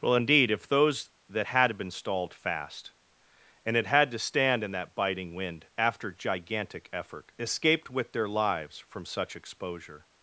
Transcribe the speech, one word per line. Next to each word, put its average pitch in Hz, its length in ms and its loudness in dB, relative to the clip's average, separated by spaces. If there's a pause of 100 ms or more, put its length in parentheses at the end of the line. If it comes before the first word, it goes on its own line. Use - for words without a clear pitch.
Well, 123 140 4
indeed, 123 360 6
if 104 160 -2
those 143 440 2 (180)
that 101 180 -2
had 127 320 4
been 95 140 -6
stalled 92 420 -4
fast, - 600 -8 (720)
and 113 100 0
had 110 120 2
had 143 240 4
to 117 80 -6
stand 131 440 2
in 101 80 -4
that 92 240 -6
biting 92 400 -2
wind 87 320 -6 (100)
after 113 340 -2
gigantic 95 800 -6
effort, 85 440 -10
escaped 160 520 0
with 127 240 -4
their 110 140 0
lives 101 520 0
from - 260 -12
such - 300 -6
exposure. 85 720 -12 (160)